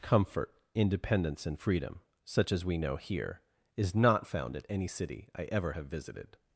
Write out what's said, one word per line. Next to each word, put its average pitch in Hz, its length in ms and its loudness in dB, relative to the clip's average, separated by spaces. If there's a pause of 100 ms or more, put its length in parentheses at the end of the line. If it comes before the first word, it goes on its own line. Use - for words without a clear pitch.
Comfort, - 520 2 (220)
independence, 95 680 2
and 76 140 -4
freedom, 87 420 0 (240)
such - 260 2
as 90 140 0
we 90 120 0
know 73 180 0
here, 64 460 -6 (360)
is 95 180 0
not 110 320 6
found 67 300 -4
at 69 120 -8
any 95 200 -2
city - 480 -8
I 87 160 -6
ever 90 220 -2
have 78 160 -8
visited. 58 500 -10 (180)